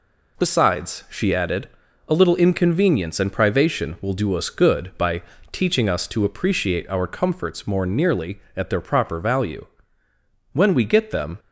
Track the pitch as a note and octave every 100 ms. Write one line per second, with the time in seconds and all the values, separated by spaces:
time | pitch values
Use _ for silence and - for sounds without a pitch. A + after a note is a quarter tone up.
0 | _ _ _ - F3 - B2 F2+ - -
1 | - - G2+ F2+ E2+ F2+ - _ _ _
2 | - D#3+ F3+ F3+ F3+ F3 F3 E3+ G3+ B2+
3 | E2 - G2 - G#2 A#2+ D#3+ - D2 F2+
4 | G2 F#2+ G#2 F2 - - F3 D2+ F2+ -
5 | F2 E2+ - - - - F#3 - G#2+ F2
6 | - - G2+ - F#3+ F#3+ G2+ F2 - F#2+
7 | F2+ - F3+ - E2 - - F#2+ F#2 G#2+
8 | F3 G#2+ E2 G2+ _ - F#2 F#2+ - C#3
9 | A2+ E2 G2+ C3 G2 B1+ - _ _ _
10 | _ _ _ _ _ C#3 G3+ D3+ A2 G#3+
11 | - E2 D2+ F2+ _